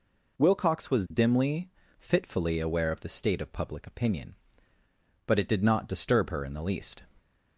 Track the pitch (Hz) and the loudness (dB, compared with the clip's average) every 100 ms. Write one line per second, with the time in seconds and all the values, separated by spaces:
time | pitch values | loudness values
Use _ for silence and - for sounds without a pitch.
0 | _ _ _ - 156 196 175 160 - 123 | _ _ _ 2 4 4 0 -2 0 0
1 | 92 - 117 123 135 151 180 _ _ _ | 0 2 4 4 2 -2 -8 _ _ _
2 | - 180 185 - 85 82 80 82 80 80 | 0 0 0 -2 0 0 0 0 0 -2
3 | - - 113 90 - - - 76 - - | -4 -2 -2 -2 -6 -6 -6 -8 -12 -4
4 | 120 85 - - _ _ _ _ _ _ | -2 -2 -8 -18 _ _ _ _ _ _
5 | _ _ - 101 92 101 107 110 - 92 | _ _ 0 0 2 2 2 2 -2 -4
6 | - 120 90 76 69 73 85 95 - - | 2 2 2 -4 -6 -4 -4 -4 -6 -10
7 | - _ _ _ _ | -14 _ _ _ _